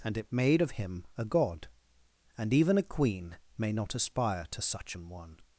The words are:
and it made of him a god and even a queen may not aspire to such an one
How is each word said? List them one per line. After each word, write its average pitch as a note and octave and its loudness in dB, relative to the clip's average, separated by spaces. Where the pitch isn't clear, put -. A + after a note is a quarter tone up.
and G#2+ -2
it A2 -6
made C3 4
of D#3+ 2
him F#2 -6
a A2+ -4
god G#2+ 2
and A2 0
even D#3+ 6
a G3+ 2
queen F#2 -2
may A2 0
not G#2+ -4
aspire G#2 0
to - -6
such - -2
an E2+ -12
one E2 -16